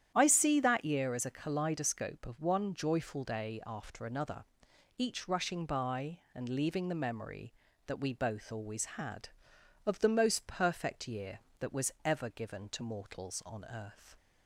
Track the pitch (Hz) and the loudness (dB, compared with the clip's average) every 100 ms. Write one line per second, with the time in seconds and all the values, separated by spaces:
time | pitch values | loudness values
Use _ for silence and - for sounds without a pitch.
0 | _ 262 294 - 302 294 254 240 156 143 | _ 6 8 8 8 6 6 4 2 2
1 | 131 123 131 - 156 147 160 156 147 - | 2 0 -4 -6 -2 0 0 0 0 0
2 | - - - 120 160 190 202 175 151 165 | -4 -6 -12 -4 0 2 0 -2 2 2
3 | - 143 127 113 110 110 - 107 - - | 0 -6 -4 -4 -4 -6 -6 -8 -10 -8
4 | 117 127 147 - - _ - _ _ - | -6 -4 -4 -6 -12 _ -20 _ _ -4
5 | 247 - - 180 - 175 165 139 127 127 | -4 -4 -2 -2 0 -4 -2 0 0 -2
6 | 147 175 _ - 120 131 151 190 180 165 | -4 -10 _ -8 -2 0 2 0 -2 -2
7 | 127 113 104 98 110 _ _ _ - 139 | -2 -4 -8 -10 -12 _ _ _ -8 -2
8 | 139 120 123 107 - 110 107 107 - - | -2 2 0 0 -6 -8 -6 -6 -6 -4
9 | 139 98 - - - - - _ - 196 | -6 -8 -14 -20 -20 -20 -20 _ -2 4
10 | 220 226 226 - - - 180 165 151 - | 6 6 4 4 -4 2 2 2 -6 -6
11 | - 110 95 101 _ _ 127 139 131 - | -8 -6 -6 -10 _ _ -4 -2 -2 -2
12 | - 156 120 - 113 101 104 - 117 107 | -2 0 -2 -6 -8 -8 -10 -8 -6 -6
13 | 95 - 92 - - 107 - 117 104 - | -8 -10 -8 -8 -10 -12 -10 -10 -10 -16
14 | - - _ _ | -20 -20 _ _